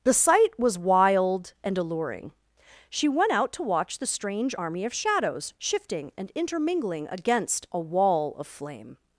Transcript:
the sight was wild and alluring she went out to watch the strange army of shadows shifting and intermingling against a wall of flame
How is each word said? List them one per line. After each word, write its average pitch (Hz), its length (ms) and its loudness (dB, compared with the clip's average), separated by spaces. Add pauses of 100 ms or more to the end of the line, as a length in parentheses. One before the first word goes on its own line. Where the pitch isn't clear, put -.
the 254 120 4
sight 392 440 4
was 233 200 0
wild 185 720 4 (100)
and 196 140 -2
alluring 160 540 -4 (580)
she - 180 -2
went 339 260 2
out 233 180 2
to - 120 -10
watch 180 360 -2
the 233 80 -4
strange 214 500 -4
army 175 280 -4
of 240 80 -4
shadows 302 640 -2
shifting - 600 -4
and 190 180 -8
intermingling 311 760 -2
against 190 600 -2
a 180 80 -2
wall 165 560 2
of 147 80 -8
flame 120 520 -14 (220)